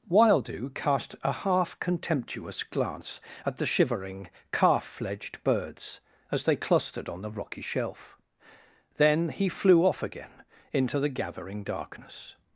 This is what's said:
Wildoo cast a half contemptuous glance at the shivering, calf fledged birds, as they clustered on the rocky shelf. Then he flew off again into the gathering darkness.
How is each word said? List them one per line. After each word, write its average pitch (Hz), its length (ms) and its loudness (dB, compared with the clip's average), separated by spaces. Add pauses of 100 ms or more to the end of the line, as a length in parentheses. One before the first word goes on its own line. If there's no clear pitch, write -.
Wildoo 143 640 4
cast - 500 0
a 147 80 0
half 185 480 0
contemptuous 139 840 -2
glance 90 580 -4 (240)
at 131 120 -2
the 156 80 -2
shivering, 98 640 0 (220)
calf 160 340 4
fledged - 580 -8
birds, 92 580 -2 (300)
as 147 140 -2
they 156 100 2
clustered - 520 0
on 90 140 -8
the 107 100 -6
rocky 107 300 -8
shelf. - 560 -6 (760)
Then 151 340 4
he 190 200 0
flew 175 360 6
off 170 180 0
again - 400 -12 (280)
into 135 280 2
the 143 100 0
gathering 101 540 -6
darkness. - 720 -8 (200)